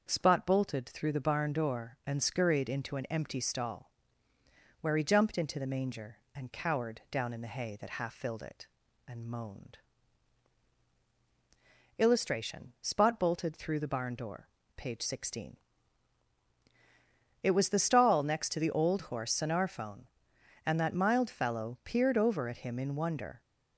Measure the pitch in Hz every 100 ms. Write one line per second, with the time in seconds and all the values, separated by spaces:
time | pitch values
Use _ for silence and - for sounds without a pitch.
0 | - - 185 175 - 190 202 139 123 -
1 | 151 147 143 147 147 143 156 120 113 -
2 | - 143 - - 180 147 127 139 - 139
3 | 131 156 156 131 - - 120 95 - _
4 | _ _ _ _ _ _ _ _ 160 151
5 | 147 208 214 - 156 143 135 131 131 117
6 | 107 113 _ 139 127 - 170 147 117 113
7 | _ 143 123 117 117 120 117 104 - -
8 | 113 - 123 113 71 - - _ _ _
9 | - 117 117 120 113 98 - - _ _
10 | _ _ _ _ _ _ _ _ _ _
11 | _ _ _ _ _ _ _ _ _ -
12 | 226 240 - 113 - - 131 _ - -
13 | 214 226 175 175 170 - - 151 143 135
14 | 127 120 113 - - _ _ - 131 113
15 | - 127 - 117 76 - _ _ _ _
16 | _ _ _ _ _ _ _ _ _ _
17 | _ _ _ _ 190 180 190 202 - 247
18 | 247 165 143 156 - 160 156 - 165 190
19 | - 120 117 - 156 170 185 - 107 104
20 | - _ _ _ _ - - 160 160 175
21 | 196 247 247 - 123 117 110 123 - 240
22 | 262 233 226 180 120 123 123 120 135 143
23 | 165 156 82 - _ _ _